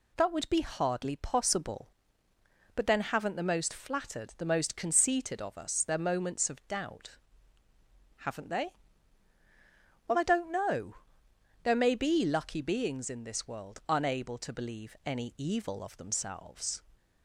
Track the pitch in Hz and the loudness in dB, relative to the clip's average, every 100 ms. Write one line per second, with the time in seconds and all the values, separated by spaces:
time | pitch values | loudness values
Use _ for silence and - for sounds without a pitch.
0 | _ - 339 330 - 330 294 - 135 123 | _ 2 2 2 2 0 0 0 0 2
1 | 135 143 - 247 - 180 151 104 - _ | -2 -4 2 2 4 0 0 -8 -10 _
2 | _ _ _ _ _ _ _ - 233 214 | _ _ _ _ _ _ _ -2 4 4
3 | 202 220 208 165 175 170 - - - 277 | 4 0 0 0 0 2 0 -6 -6 -6
4 | - 120 110 - 165 165 156 - 175 156 | -4 -10 -10 -6 2 2 2 -4 2 4
5 | - 262 - - 98 - - - - 160 | 4 2 -2 -6 -6 -8 -4 -2 0 0
6 | 175 180 180 - - 135 _ 202 170 - | 2 0 -2 -2 -2 -2 _ -6 -6 -12
7 | - - _ - - _ _ _ _ - | -18 -20 _ -20 -20 _ _ _ _ -20
8 | - _ - 151 - 175 339 _ - _ | -20 _ -8 -8 -4 -4 -4 _ -20 _
9 | _ _ _ _ _ - - _ - _ | _ _ _ _ _ -20 -20 _ -20 _
10 | - 349 339 349 339 349 392 147 92 - | 2 4 6 4 4 0 2 0 -4 -14
11 | - - _ _ _ _ 240 233 247 247 | -20 -20 _ _ _ _ 2 6 6 4
12 | 277 330 180 156 - 160 139 226 220 131 | 4 4 4 2 0 -4 -2 0 0 -2
13 | 123 120 117 110 - 113 98 107 - 151 | -6 -6 -6 -6 -6 -10 -10 -10 0 2
14 | 147 131 123 120 - 123 120 110 110 - | 4 0 -4 -8 -8 -6 -6 -6 -12 -8
15 | - 127 120 - 143 226 202 98 98 - | -4 -2 -4 -4 -2 -2 -2 -8 -10 -12
16 | 90 - 104 87 85 - - - - - | -4 -4 -4 -8 -12 -8 -6 -6 -12 -20
17 | _ _ | _ _